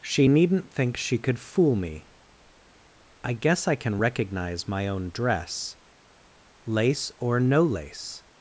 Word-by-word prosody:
She 140 -2 +4
needn't 175 +7 +4
think 125 -3 -1
she 120 - -1
could 120 +1 -1
fool 140 +2 +2
me; 80 -5 -7 1.1
I 120 0 -3
guess 160 +10 +1
I 150 - +3
can 105 -4 -3
recognize 95 -6 -2
my 100 0 -3
own 95 -2 -5
dress, 120 +5 -3 0.9
lace 115 +5 +1
or 120 0 0
no 140 +6 +5
lace." 85 - -4
120 Hz, 135 wpm, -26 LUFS, 100-140 Hz, 1.1 s, no